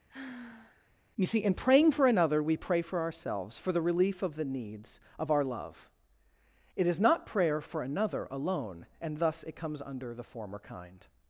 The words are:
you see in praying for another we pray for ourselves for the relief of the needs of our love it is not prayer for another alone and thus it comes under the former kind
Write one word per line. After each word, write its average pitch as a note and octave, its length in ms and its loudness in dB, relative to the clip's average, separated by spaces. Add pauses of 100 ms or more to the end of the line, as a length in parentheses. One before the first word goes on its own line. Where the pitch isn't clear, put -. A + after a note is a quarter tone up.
(1160)
you F#3+ 100 2
see - 180 0
in F#3+ 100 2
praying D4 380 6
for C#4 140 4
another D#3+ 380 4
we D#3 140 2
pray E3+ 240 0
for F3 180 -4
ourselves A2+ 580 -4
for F#3 140 -2
the E3 100 2
relief F3 400 2
of D#3+ 140 -2
the D3+ 80 -4
needs A2 560 -6 (180)
of D#3 140 -2
our D3 140 4
love F2 440 -8 (880)
it F3+ 100 0
is D#3+ 140 0
not B3 260 4
prayer D#3 360 2
for D#3 200 -6
another C#3+ 480 -2
alone C3+ 560 -4 (140)
and D3+ 180 -6
thus D#3 260 0
it - 120 -10
comes D3+ 260 -6
under B2+ 320 -8
the A#2 100 -10
former G#2 360 -8
kind F2+ 480 -14 (220)